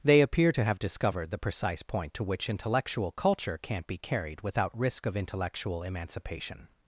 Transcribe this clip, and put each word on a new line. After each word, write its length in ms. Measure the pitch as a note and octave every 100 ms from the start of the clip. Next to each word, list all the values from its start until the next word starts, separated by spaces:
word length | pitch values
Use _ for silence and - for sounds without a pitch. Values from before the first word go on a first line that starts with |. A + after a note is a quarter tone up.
They 180 | C#3+ D3
appear 300 | C#3 - E3
to 120 | C#3+
have 160 | G#2+ G2+
discovered 500 | - - G#2+ F#2 D#2+
the 80 | -
precise 460 | A2 - G2 E2+
point 300 | - G#2 D#2
to 100 | -
which 260 | F#2+ F#2 -
intellectual 640 | G2+ A2 B2 - - F2+
culture 460 | - F#3+ G3+ - D#2+
can't 280 | - F2
be 120 | - F#2
carried 440 | - A#2 D#2 D#2
without 360 | G2+ A2+ G2 A2+
risk 280 | B2+ -
of 120 | - G2
intellectual 680 | F#2 G2 F2 - G2 E2+
emancipation. 840 | F2+ F#2 E2 - - E2 - F#2 - _